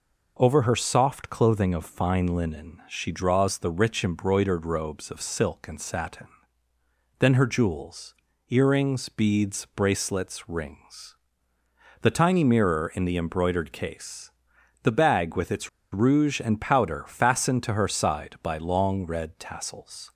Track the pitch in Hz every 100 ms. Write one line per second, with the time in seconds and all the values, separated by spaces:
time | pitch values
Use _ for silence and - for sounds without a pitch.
0 | _ _ _ - 127 147 120 117 - 127
1 | 135 - - - 113 104 95 85 - -
2 | 90 92 90 87 85 78 80 80 - -
3 | - 82 90 92 95 - 87 82 113 -
4 | 95 80 95 98 98 87 82 80 78 76
5 | - - - - 101 - - 76 - 90
6 | 80 - - _ _ _ _ _ _ _
7 | _ _ 131 127 127 - 107 76 - -
8 | - _ _ _ _ 123 135 139 139 127
9 | - - 107 104 101 - - - 98 98
10 | - 98 92 - - 85 71 73 _ -
11 | - _ _ _ _ _ _ _ - _
12 | 117 - 170 180 139 117 98 78 85 -
13 | 90 87 85 92 90 87 78 - - 69
14 | - - - _ _ _ _ _ 120 113
15 | 156 107 85 90 85 110 - _ _ 98
16 | 127 147 147 - 120 107 - 135 92 73
17 | - - 120 127 - 127 - 104 98 -
18 | 92 76 76 - 87 80 82 90 98 95
19 | 82 82 80 - - 80 - - - -
20 | -